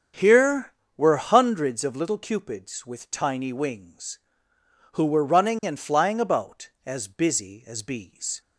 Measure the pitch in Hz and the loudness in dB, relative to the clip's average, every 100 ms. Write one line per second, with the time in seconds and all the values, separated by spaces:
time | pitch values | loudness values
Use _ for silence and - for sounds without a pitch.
0 | _ - 196 240 277 285 - _ _ - | _ 0 6 6 6 -2 -6 _ _ 2
1 | 156 147 - 233 247 202 143 117 139 127 | 2 2 6 6 6 0 -2 -2 -6 -6
2 | 165 208 - 214 - 101 95 - 123 120 | -6 -6 -4 -6 -6 -12 -10 -16 -12 -14
3 | - - 147 131 131 123 147 110 90 _ | -12 -4 -2 -2 -6 -4 -4 -6 -16 _
4 | - - _ _ _ _ _ _ _ - | -16 -16 _ _ _ _ _ _ _ -2
5 | 156 151 139 170 208 226 196 143 - 147 | 2 2 4 4 2 -2 -6 -8 0 2
6 | 185 220 214 139 101 _ - _ - 135 | 2 0 0 -2 -2 _ -20 _ -12 -10
7 | 98 - 165 135 95 104 117 113 104 123 | -10 -2 -2 -2 -8 -18 -14 -14 -8 -10
8 | 90 _ - - _ | -10 _ -10 -10 _